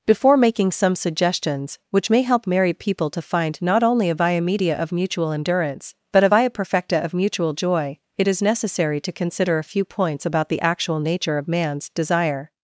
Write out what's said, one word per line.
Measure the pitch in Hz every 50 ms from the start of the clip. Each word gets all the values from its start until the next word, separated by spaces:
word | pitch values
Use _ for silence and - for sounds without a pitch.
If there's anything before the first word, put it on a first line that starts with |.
| _
Before | - 214 - - 262 285
making | 269 247 233 226 - 196 190
some | - - 202 185 185
suggestions | - - 175 160 - 180 175 175 - - 160 143 139 139 - - _ _ _
which | - 196 - -
may | 214 247 254
help | 247 254 233 _
married | 185 180 185 190 180 170 _
people | - 208 185 - 165 147
to | - 170
find | - - - 170 165 156 156 -
not | 175 175 190 233 233
only | 226 247 240 202 170
a | 165
via | 156 175 175 175 170
media | 170 175 190 208 190 170 151
of | - 165 160
mutual | 175 175 185 190 - 180 165 156
endurance, | 156 151 151 180 175 180 165 147 135 - - - - _ _ _
but | - 196 196
a |
via | 185 208 220 254 247
perfecta | 247 - 190 - - 185 - - 180 156 -
of | 160
mutual | - 180 185 208 - - 175 160
joy, | 147 - 190 180 180 165 147 143 151 _ _ _ _
it | - 190 196
is | 190 -
necessary | 202 202 233 - - 196 - - 165 151 151 147
to | - -
consider | - - 175 175 - - 185 175 165 156
a | 156
few | - - 196 190
points | _ - - 190 165 147 139 -
about | 165 156 156 156 _
the | 160 -
actual | - 165 175 - - - 160 156
nature | 151 156 170 180 - 165 151
of | 147 147 165
man's" | 165 175 170 151 143 143 - -
desire." | _ - 160 151 180 170 175 156 139 135 147 - _ _ _